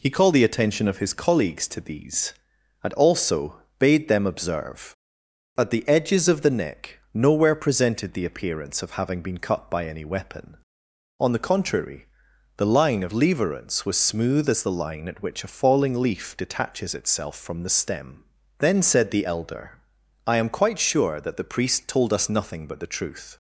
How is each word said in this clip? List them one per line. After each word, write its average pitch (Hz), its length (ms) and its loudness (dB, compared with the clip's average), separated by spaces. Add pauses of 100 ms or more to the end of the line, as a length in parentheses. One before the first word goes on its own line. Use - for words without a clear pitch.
He 139 80 0
called 185 240 4
the 131 140 8
attention 107 420 2
of 98 120 0
his 98 140 -2
colleagues 113 540 0
to - 140 -10
these, - 520 -8 (520)
and 101 80 -2
also 92 680 2 (200)
bade 151 280 6
them 101 180 4
observe - 720 -4 (640)
at 123 140 0
the 113 180 0
edges 160 400 4
of 151 120 2
the 151 80 4
neck 95 500 -4 (140)
nowhere 156 400 4
presented 123 600 0
the 92 100 -4
appearance 80 580 -6
of 90 100 -10
having 92 300 -4
been 90 180 -8
cut - 300 -4
by 85 160 -2
any 80 200 -10
weapon. - 500 -10 (640)
On 127 140 2
the 117 40 0
contrary, 98 680 -2 (500)
the 104 100 0
line 117 380 2
of 87 100 -6
leverance 107 760 -2
was 98 120 -2
smooth 131 520 0
as 110 100 0
the 98 100 -2
line 80 380 -6
at - 140 -12
which - 200 -8
a - 40 -14
falling 135 520 2
leaf 123 380 -2
detaches - 560 -8
itself 76 460 -6
from 85 240 -8
the 90 80 -6
stem... 67 540 -4 (340)
Then 185 240 2
said 120 260 4
the 104 180 0
elder: 85 540 -8 (480)
"I 117 120 2
am 113 100 0
quite 208 320 0
sure 85 400 0
that 78 160 -8
the - 80 -6
priest - 420 -2
told 120 260 0
us - 160 0
nothing 95 380 -4
but 71 140 -12
the 85 80 -8
truth. - 500 -10 (200)